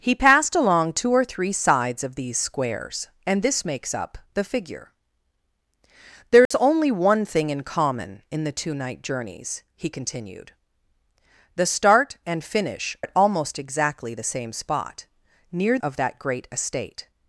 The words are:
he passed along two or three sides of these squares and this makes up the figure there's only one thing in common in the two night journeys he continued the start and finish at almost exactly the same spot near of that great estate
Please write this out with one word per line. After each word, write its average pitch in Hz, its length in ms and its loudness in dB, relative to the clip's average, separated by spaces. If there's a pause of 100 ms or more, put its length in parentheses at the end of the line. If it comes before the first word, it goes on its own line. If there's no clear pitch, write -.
he 247 120 2
passed 269 400 4
along 170 380 4
two 247 180 -2
or 254 120 4
three 190 280 -4
sides 123 520 2
of 127 120 -8
these 123 240 -6
squares - 680 -6 (180)
and 196 160 0
this 277 200 0
makes 147 300 -6
up - 240 -6 (160)
the 202 100 -2
figure 175 500 -8 (1400)
there's 247 240 8
only 302 340 4
one 208 340 4
thing 156 280 0
in 143 100 -4
common 120 720 -2
in 151 120 -4
the 151 80 -4
two 156 220 -8
night 131 300 -8
journeys 123 580 -8 (140)
he 165 160 -6
continued 113 600 -12 (1040)
the 175 120 0
start 226 580 4
and 165 200 -4
finish 170 560 -4
at - 160 -10
almost 190 420 2
exactly 139 560 -4
the - 180 -6
same 117 200 -6
spot - 540 -6 (440)
near 208 280 0
of 147 180 -4
that - 240 -4
great 127 320 -6
estate - 560 -8 (220)